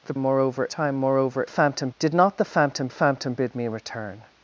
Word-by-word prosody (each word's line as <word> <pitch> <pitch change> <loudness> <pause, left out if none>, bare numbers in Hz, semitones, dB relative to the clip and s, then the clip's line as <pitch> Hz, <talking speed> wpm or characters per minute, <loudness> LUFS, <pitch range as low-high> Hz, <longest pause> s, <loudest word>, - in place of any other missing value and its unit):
the - - -6
moreover 135 -1 +1
time, 145 -4 -2
moreover, 135 -1 +1
phantom. 145 -4 0
Did 160 0 0
not 190 +3 +4
the 215 - +2
phantom 145 -5 0
phantom 135 -3 0
bid 125 -1 -3
me 120 -1 -4
return? 110 -1 -10
135 Hz, 175 wpm, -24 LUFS, 125-145 Hz, -, not